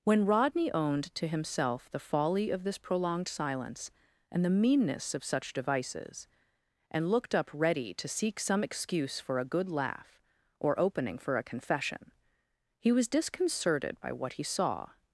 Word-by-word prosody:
When 215 -1 +6
Rodney 270 +11 +4
owned 150 +1 0
to 165 - -2
himself 155 -6 -2
the - - -4
folly 170 +8 +1
of 185 0 -2
this 200 0 -3
prolonged 180 -1 -1
silence, 135 -5 -4 0.4
and 175 - +2
the 180 +2 +4
meanness 245 +4 +4
of 130 - -5
such 135 - -2
devices, 135 -1 -3 0.6
and 160 +3 0
looked 240 +2 +2
up 155 - +1
ready 150 -4 +1
to - - -6
seek 215 +8 -1
some 195 0 +2
excuse 165 -9 -2
for 130 - -2
a 125 - 0
good 170 +8 -1
laugh, 140 -5 -4 0.4
or 145 -1 +2
opening 190 +2 +1
for - - -1
a - - 0
confession, - - -3 0.7
he 235 0 +5
was 245 -2 +4
disconcerted 325 +2 +1
by - - -6
what - - -5
he - - -6
saw. - - -1
175 Hz, 165 wpm, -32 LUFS, 145-215 Hz, 0.7 s, When